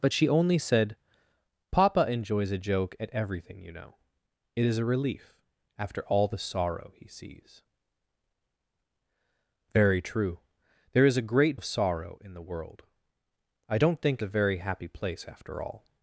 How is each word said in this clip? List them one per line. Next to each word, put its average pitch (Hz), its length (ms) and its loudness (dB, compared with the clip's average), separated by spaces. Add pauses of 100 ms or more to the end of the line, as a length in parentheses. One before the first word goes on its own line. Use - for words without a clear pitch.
But 135 120 2
she - 180 2
only 170 280 4
said, 110 400 2 (720)
"Papa 185 380 4
enjoys 104 420 0
a 101 60 0
joke 95 420 -2
at 110 120 -8
everything, 95 500 -6
you 90 100 -16
know. 82 260 -16 (580)
It 120 100 2
is 117 140 2
a 117 60 0
relief 127 580 -4 (340)
after - 300 -8
all 101 200 2
the 101 120 -4
sorrow - 560 -4
he - 120 -20
sees." - 560 -20 (2000)
"Very 98 280 4
true. 95 380 -4 (540)
There 131 120 6
is 131 120 4
a 127 40 2
great 131 380 2
of - 100 -14
sorrow 87 560 -2
in 95 140 -16
the 85 80 -12
world. 82 400 -10 (840)
I 110 100 0
don't 160 220 2
think 135 220 0
a 104 40 -4
very 98 320 2
happy 90 300 -6
place - 380 -8
after - 340 -12
all. - 240 -10 (180)